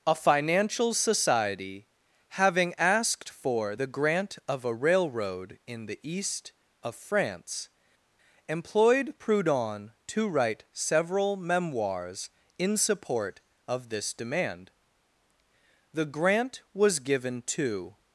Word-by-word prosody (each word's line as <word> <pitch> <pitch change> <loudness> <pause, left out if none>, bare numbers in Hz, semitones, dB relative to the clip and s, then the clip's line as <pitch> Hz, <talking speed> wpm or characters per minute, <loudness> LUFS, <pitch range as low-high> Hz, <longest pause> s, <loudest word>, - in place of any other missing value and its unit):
A 160 - +5
financial 185 +10 +3
society, 100 - +2 0.4
having 185 -2 +3
asked 195 +7 +3
for 110 -5 -3
the 135 +6 -4
grant 155 +9 0
of 130 -1 -4
a 120 - -1
railroad 115 - 0
in 115 -2 -11
the 105 - -9
east 185 +6 -4 0.3
of - - -6
France, - - -3 0.8
employed 225 - +3
Proudhon 120 - 0 0.2
to 215 0 -1
write 115 - 0
several 195 +5 +1
memoirs 110 - -3 0.3
in 195 +4 +1
support 210 -1 0 0.3
of 125 -1 -5
this 105 -2 -3
demand. 115 - -4 1.2
The 160 +1 -1
grant 190 - +1
was 205 -4 +4
given 125 -2 -2 0.2
to 100 -4 -3
155 Hz, 105 wpm, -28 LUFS, -, 1.2 s, A